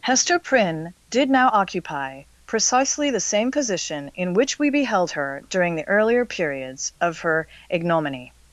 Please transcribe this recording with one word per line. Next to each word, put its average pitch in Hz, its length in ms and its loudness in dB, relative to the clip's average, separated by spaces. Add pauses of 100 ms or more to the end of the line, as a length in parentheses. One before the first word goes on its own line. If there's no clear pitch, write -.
Hester 262 360 2
Prynne 175 560 0 (160)
did 262 180 2
now 262 220 6
occupy 147 720 -2 (240)
precisely 269 640 0
the 226 80 -2
same 214 320 0
position 170 640 -4
in 180 180 -4
which 240 240 0
we 294 120 2
beheld 220 420 2
her 139 380 -6
during 175 260 0
the 156 140 -6
earlier 226 360 2
periods 135 760 -6
of 170 180 -2
her 160 280 0 (220)
ignominy. 151 600 -2 (220)